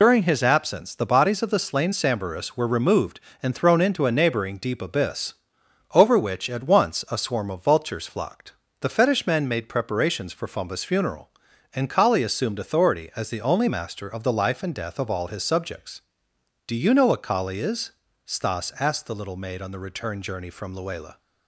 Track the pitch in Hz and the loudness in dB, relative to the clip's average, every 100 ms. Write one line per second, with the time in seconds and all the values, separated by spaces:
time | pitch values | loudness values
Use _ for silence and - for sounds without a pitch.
0 | 220 247 170 143 123 151 - 87 92 - | 6 6 4 2 4 4 2 -10 -12 -6
1 | 110 123 160 214 190 202 - 135 175 196 | 2 4 4 2 -2 -2 0 -2 -2 0
2 | 139 117 92 80 - - 120 120 135 208 | 0 0 -4 -6 -8 -4 0 2 4 4
3 | 95 - - - 131 - 175 170 190 185 | 2 -6 -20 -6 -4 2 4 4 2 2
4 | 135 120 170 113 95 98 127 123 92 143 | 0 4 2 2 -4 -4 -6 -6 -4 0
5 | 117 - - - _ _ _ _ _ 160 | -2 -2 -10 -12 _ _ _ _ _ 6
6 | 214 233 107 95 - 123 131 190 90 - | 8 6 2 -4 -6 -6 4 4 4 -4
7 | - 110 - 117 101 92 139 156 - 85 | -6 -6 -2 -4 -4 -2 2 2 2 -10
8 | - 98 80 - - _ _ _ 135 - | -8 -8 -8 -10 -20 _ _ _ -2 2
9 | 254 269 - 156 139 117 113 120 - 107 | 2 2 0 0 0 -2 -2 -4 -2 0
10 | 156 - 90 - 104 - 90 92 - 185 | 0 -2 -8 -8 -8 -6 -6 -8 -2 -2
11 | 165 76 - _ _ _ _ 135 135 - | -2 -6 -16 _ _ _ _ -6 0 4
12 | 226 214 110 - 120 101 95 156 180 87 | 4 4 0 0 -2 -2 -2 2 2 2
13 | 80 - 110 110 110 190 240 98 85 - | -6 -8 -8 -4 0 2 2 -2 -6 -10
14 | 98 113 127 110 104 135 185 139 85 - | -10 -2 0 2 0 0 -6 -6 -6 -6
15 | 113 92 87 104 - 165 165 - - - | -4 -2 -4 -6 -2 -2 -2 -14 -14 -18
16 | _ _ _ _ _ _ - 117 165 262 | _ _ _ _ _ _ -8 -2 4 4
17 | 247 135 - 95 95 95 151 233 - _ | 4 2 0 -2 -2 -4 -4 -6 -10 _
18 | _ _ - - 110 90 - - 143 151 | _ _ -12 -4 -2 -2 -6 -2 -2 -2
19 | - 104 98 92 95 92 95 95 95 - | -8 -8 -8 -8 -8 -8 -10 -10 -10 -8
20 | 113 101 95 92 90 - 95 92 92 87 | -6 -6 -8 -8 -10 -10 -10 -8 -6 -8
21 | 78 - _ _ | -10 -20 _ _